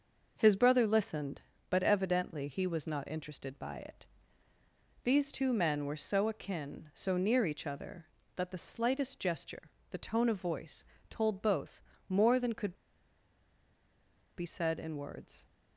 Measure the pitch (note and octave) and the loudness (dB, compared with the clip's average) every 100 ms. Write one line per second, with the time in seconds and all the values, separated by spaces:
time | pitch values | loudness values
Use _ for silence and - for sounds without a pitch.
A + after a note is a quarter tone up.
0 | _ _ _ _ A3 F#3+ B3 B3+ A3 G#3+ | _ _ _ _ 6 8 6 6 4 2
1 | - D3+ C#3+ - - _ _ F#3 - G3+ | 2 -4 -4 -8 -16 _ _ 2 4 4
2 | F#3 F3+ F#3 D3+ C#3+ - F#3 E3 D#3 D3 | 4 0 0 -6 -4 -2 0 -2 -2 -4
3 | - D#3 D3+ - C#3 C#3 C#3+ D3 - - | -4 -8 -8 -8 -10 -8 -10 -8 -12 -16
4 | - _ _ _ _ _ _ _ _ - | -20 _ _ _ _ _ _ _ _ -6
5 | - C#4 C#4 - C4 A#3 E3 D3 C#3+ D3+ | 2 2 2 -2 0 2 2 0 -2 -4
6 | - G3 A3 G#3+ - F3+ C#3+ - D#3+ - | 0 2 2 -2 -6 -6 -6 -10 -14 -6
7 | - F3+ F#3+ B3 F#3 D3+ D3+ C#3+ D#3+ E3 | -2 0 2 2 2 -2 -6 -6 -8 -12
8 | - _ _ - F3+ F3+ - - A#3 C4+ | -16 _ _ -6 -4 -6 -8 -2 0 0
9 | C4+ - F#3 E3 - - - _ _ F3 | -2 -2 -2 -2 -6 -12 -16 _ _ -10
10 | - A3+ A#3+ G#3 F3 D3 - - - - | -2 2 2 0 -2 -4 -6 -14 -16 -20
11 | - - A3 F#3+ A3 E3 F3 - - - | -18 -2 0 2 2 2 -2 -16 -20 -20
12 | _ F#3 A3 B3 A#3+ A3 G3 - _ _ | _ 4 4 4 0 -2 -6 -6 _ _
13 | _ _ _ _ _ _ _ _ _ _ | _ _ _ _ _ _ _ _ _ _
14 | _ _ _ - F3 - E3 E3 D#3+ D3 | _ _ _ -8 -8 -2 -2 -2 -4 -6
15 | C#3+ - - - - _ _ | -6 -10 -14 -20 -20 _ _